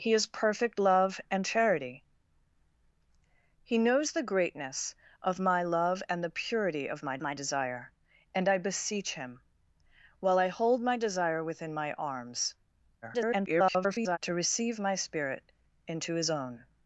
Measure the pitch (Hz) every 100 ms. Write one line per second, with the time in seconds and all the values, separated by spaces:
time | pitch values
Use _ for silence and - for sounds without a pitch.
0 | 226 220 208 - 220 208 233 - 196 185
1 | 190 190 - 196 190 226 226 160 127 127
2 | _ _ _ _ _ _ _ _ _ _
3 | _ _ _ _ _ _ - 233 233 262
4 | 302 330 247 190 175 156 135 - - -
5 | - _ 185 185 190 180 175 170 175 190
6 | - 175 170 - - 233 196 151 135 151
7 | 143 131 143 143 139 143 127 123 123 _
8 | _ _ _ 190 185 190 190 180 - 208
9 | - - 127 120 _ _ _ _ _ _
10 | - _ 190 185 185 180 233 247 240 247
11 | 220 185 170 160 160 165 160 156 151 -
12 | 151 131 120 120 - - _ _ _ _
13 | 113 165 226 208 196 165 185 185 196 214
14 | 220 170 - 175 170 - 233 220 196 190
15 | - 160 139 131 _ _ _ _ - 160
16 | 160 165 160 156 127 120 - _